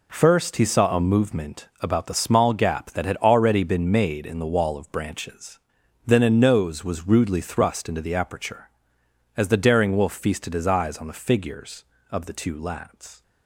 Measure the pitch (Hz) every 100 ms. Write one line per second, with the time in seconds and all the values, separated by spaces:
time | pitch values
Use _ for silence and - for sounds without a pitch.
0 | _ - 156 175 - - 110 - 98 87
1 | 90 104 101 80 76 - - _ 87 85
2 | - 92 - 113 117 107 104 73 - -
3 | 85 98 110 117 113 104 87 90 87 110
4 | 95 76 73 82 80 87 80 71 71 -
5 | 78 - - - - - _ _ _ _
6 | - 120 120 113 127 120 90 78 90 80
7 | 87 113 107 87 - - 101 - - 80
8 | 80 87 90 - - - - _ _ _
9 | _ _ _ - 101 107 123 117 101 98
10 | 95 - 104 87 - 85 87 92 80 73
11 | 80 - - 120 80 - - - _ _
12 | _ 95 82 80 92 76 85 78 78 _
13 | - - _ _